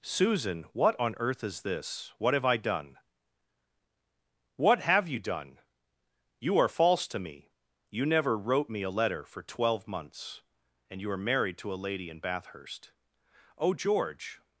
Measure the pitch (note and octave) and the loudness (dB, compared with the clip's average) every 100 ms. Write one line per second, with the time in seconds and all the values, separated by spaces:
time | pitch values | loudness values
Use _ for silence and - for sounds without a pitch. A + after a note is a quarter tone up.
0 | - - G3+ G3+ G#2+ E2+ D#2+ A2+ F#3 - | -6 2 4 4 0 -4 -6 2 2 4
1 | A#2 - A#2+ C3 G#2+ F2+ G2+ E2 - - | -2 0 -2 -2 -4 -4 -4 -4 -4 -10
2 | - - A2+ C#3 B2+ A#2+ G#2+ F2 C#2+ C2+ | -12 -2 2 2 2 2 0 -2 -4 -20
3 | _ _ _ _ _ _ _ _ _ _ | _ _ _ _ _ _ _ _ _ _
4 | _ _ _ _ _ - D#3+ A3+ D#3+ F#3+ | _ _ _ _ _ 2 6 6 6 2
5 | F3+ C3 G2+ E2+ C#2 C#2 _ _ _ _ | 2 -4 -2 -4 -6 -18 _ _ _ _
6 | _ _ _ _ C3+ F#3+ A#2+ - E3+ F3+ | _ _ _ _ 0 4 4 6 4 4
7 | - G#2 F2+ C#2+ _ _ _ _ _ G#2+ | 0 -6 -6 -12 _ _ _ _ _ -2
8 | C#3+ D#3+ C#3 A2 G2+ C3+ D3 A2 F#2+ G2 | 2 2 2 0 2 0 0 -4 -2 0
9 | A2+ E2 C#2+ G2 - - A#2 A2+ G#2+ F#2 | 0 -2 -8 -14 -12 0 0 0 -4 -8
10 | D2+ - - - _ _ _ _ _ F#2+ | -8 -14 -14 -14 _ _ _ _ _ -8
11 | G2+ G2 G#2 C3 G#2 E2+ G#2 F#2+ G2 G2 | -4 -4 -2 0 -2 -4 -6 -4 -4 -6
12 | F2 D#2 F2+ F2+ - - - - - _ | -8 -8 -4 -4 -8 -18 -16 -16 -18 _
13 | _ _ _ _ _ - E3+ F3+ G3 G#3 | _ _ _ _ _ -2 -2 0 0 0
14 | F2 D2 - - _ _ | 0 -6 -14 -16 _ _